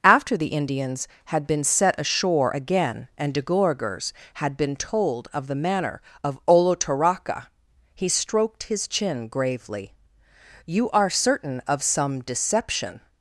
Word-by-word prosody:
After 230 +6 +8
the 155 -7 -2
Indians 135 -3 -3 0.2
had 155 -2 -2
been 150 -1 0
set 185 +6 +5
ashore 150 -3 +2
again 145 -1 -1
and 145 -1 -3
De 145 - +1
Gourgues 145 - 0 0.2
had 140 -2 -4
been 140 -2 -1
told 135 - -2
of 145 -2 -5
the 140 - -4
manner 180 +5 -2 0.2
of 140 -2 -4
Olotoraca, 175 -1 +3 0.5
he 185 - -3
stroked 220 +4 +1
his 215 -3 -2
chin 160 - -2
gravely. 110 - -5 0.7
"You 215 +8 0
are 205 -2 +4
certain 160 - +1
of 140 0 0
some 140 -3 +1
deception? 130 - -1
150 Hz, 135 wpm, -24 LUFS, 135-190 Hz, 0.7 s, After